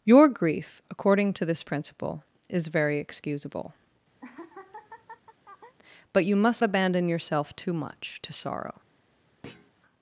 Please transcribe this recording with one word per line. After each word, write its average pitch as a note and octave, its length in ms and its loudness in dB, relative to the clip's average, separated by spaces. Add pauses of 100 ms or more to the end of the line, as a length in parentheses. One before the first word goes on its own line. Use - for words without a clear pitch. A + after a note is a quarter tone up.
Your C4+ 240 10
grief, E3 600 -2
according G3 440 2
to - 120 -4
this D#3+ 160 -2
principle, - 600 -6 (260)
is E3+ 180 -2
very D3+ 300 0
excusable, - 760 -8 (2250)
but F#3+ 120 2
you G3+ 120 0
must A3+ 260 2
abandon F#3 460 0
yourself D#3+ 480 -2
too - 180 -6
much - 480 -10
to - 100 -14
sorrow. - 420 -8 (1300)